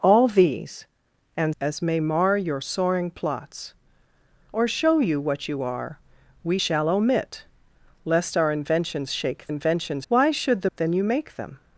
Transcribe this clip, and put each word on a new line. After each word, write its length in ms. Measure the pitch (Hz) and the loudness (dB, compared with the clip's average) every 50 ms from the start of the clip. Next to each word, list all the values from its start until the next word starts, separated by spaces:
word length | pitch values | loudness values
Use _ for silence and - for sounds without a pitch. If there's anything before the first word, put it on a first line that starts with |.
| - | 6
All 240 | 180 202 226 254 | 6 6 6 6
these, 600 | 247 202 208 180 156 123 104 113 - - - - _ _ _ _ _ _ _ _ _ _ | 4 6 6 4 4 4 -4 -8 -12 -14 -18 -20 _ _ _ _ _ _ _ _ _ _
and 180 | - 160 156 151 _ | -2 -2 -2 -2 _
as 200 | 139 147 151 - | -4 -4 -4 -2
may 200 | 170 165 165 165 | -2 -2 0 0
mar 360 | 156 156 156 160 180 190 202 | 0 0 0 2 2 2 2
Your 240 | 202 190 165 143 135 | 0 -2 -4 -4 -6
soaring 500 | 135 - - - 185 180 185 180 175 175 | -6 -8 -4 -2 0 0 0 -2 -4 -6
plots, 600 | _ - - 156 135 123 147 - - - - - _ _ _ _ _ _ _ _ _ _ _ _ _ _ _ _ | _ -6 -4 -4 -4 -6 -8 -14 -16 -16 -18 -18 _ _ _ _ _ _ _ _ _ _ _ _ _ _ _ _
or 140 | - 220 233 | -2 -2 0
show 320 | 226 - - - 320 320 320 | 0 0 2 2 4 4 4
you 220 | 254 175 151 143 | 2 2 0 0
what 280 | 143 151 143 - - - | 0 -2 -4 -2 -4 -6
you 140 | 147 135 | -4 -4
are, 380 | 131 123 123 123 123 123 151 _ _ _ _ _ _ _ - - | -4 -4 -4 -4 -6 -8 -10 _ _ _ _ _ _ _ -20 -10
We 160 | - 170 180 | -4 -4 -2
shall 320 | 190 - - 165 151 156 | -2 0 0 0 0 2
omit, 560 | 160 180 202 214 240 262 220 - _ - - - - _ _ _ _ _ _ - - _ _ _ | 2 2 2 2 2 2 0 0 _ -14 -20 -20 -20 _ _ _ _ _ _ -20 -20 _ _ _
lest 320 | 160 165 170 170 - - | 0 0 0 0 0 0
our 120 | 175 160 151 | 0 2 2
inventions 600 | 151 151 143 - 160 170 170 - - 147 139 131 | 0 -2 0 0 0 0 0 -2 -4 -6 -6 -6
shake 380 | - - - 135 139 - - | -6 -4 -4 -4 -4 -4 -8
inventions: 600 | - 151 147 - 160 170 170 - - 151 139 131 | -8 -8 -2 0 0 0 0 -2 -4 -6 -6 -2
Why 240 | _ 233 247 269 311 | _ 2 4 4 4
should 320 | 294 - - 277 247 190 | 0 0 0 0 0 0
the 80 | 180 190 _ | 0 -4 _
than 160 | - 165 165 | 0 -2 0
you 100 | 170 185 | 0 0
make 320 | 196 208 240 294 302 - - | 0 0 -2 -2 -4 -6 -12
them? 240 | - 107 - 131 - _ _ _ | -12 -12 -12 -14 -18 _ _ _